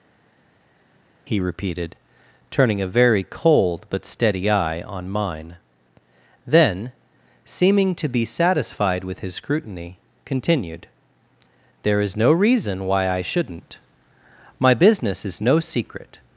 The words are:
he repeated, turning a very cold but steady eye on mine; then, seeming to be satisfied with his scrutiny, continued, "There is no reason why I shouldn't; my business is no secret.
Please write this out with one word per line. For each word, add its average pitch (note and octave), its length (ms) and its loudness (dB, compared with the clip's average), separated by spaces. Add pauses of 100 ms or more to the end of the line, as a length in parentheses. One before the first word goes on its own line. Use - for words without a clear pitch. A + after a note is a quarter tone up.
(1300)
he G#2+ 140 -2
repeated, F2 540 -6 (540)
turning G#2+ 320 2
a F#2+ 60 -2
very A2+ 340 4
cold G2 680 2
but - 160 -4
steady G2+ 440 0
eye F2 380 0
on F#2 220 -10
mine; F2 480 -6 (880)
then, A#2+ 440 2 (540)
seeming F#3+ 500 2
to D#3+ 140 -4
be A#2+ 160 0
satisfied A2 800 -2
with F#2 160 -8
his F#2 140 -8
scrutiny, F#2+ 640 -8 (260)
continued, A#2+ 640 -4 (920)
"There G#2 180 2
is G2 160 -2
no A2+ 160 4
reason E3 540 0
why F#2+ 240 2
I F#2 120 0
shouldn't; - 560 -6 (800)
my B2+ 160 4
business B2 520 2
is F#2+ 160 -6
no C3 180 4
secret. - 600 -6 (160)